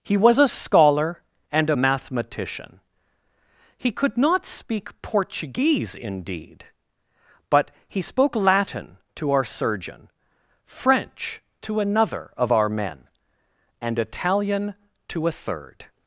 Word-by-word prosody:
He 205 - +1
was 235 +5 +7
a 290 - +9
scholar 155 - +4 0.3
and 155 +1 +2
a 150 - +3
mathematician; 135 -2 -2 1.0
he 250 - 0
could 275 +4 -1
not 320 +9 +3
speak 220 -4 -6
Portuguese 215 - 0
indeed, 95 -6 -9 0.8
but 145 0 +4 0.2
he 195 - -4
spoke 260 - +1
Latin 195 -2 +2 0.2
to 150 -3 -2
our 135 -1 +3
surgeon, 105 -2 -5 0.6
French 265 0 0 0.2
to 215 0 -2
another 210 +2 0
of 125 -1 +1
our 110 -2 +4
men, 95 -12 -5 0.7
and 115 -1 -3
Italian 200 - -1 0.3
to 165 -2 -2
a - - +2
third. - - -9
170 Hz, 115 wpm, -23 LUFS, -, 1.0 s, a